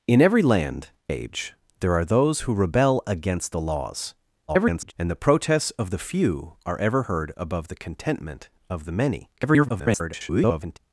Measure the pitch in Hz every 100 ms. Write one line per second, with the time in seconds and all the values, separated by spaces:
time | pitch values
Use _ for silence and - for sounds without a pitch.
0 | - 120 180 233 156 101 71 65 - _
1 | - 67 58 - - _ _ _ 92 85
2 | 82 113 147 151 - 104 92 95 135 131
3 | - 92 92 90 - 85 80 76 60 -
4 | - _ _ _ - 160 226 - - -
5 | 85 82 - 156 - 156 - - 95 92
6 | - 185 151 73 82 - - 87 104 131
7 | 123 85 78 - 85 87 80 78 87 78
8 | - - 80 73 - _ _ 87 78 90
9 | 139 87 - _ 127 151 139 104 117 101
10 | 82 80 - 101 - 80 82 - _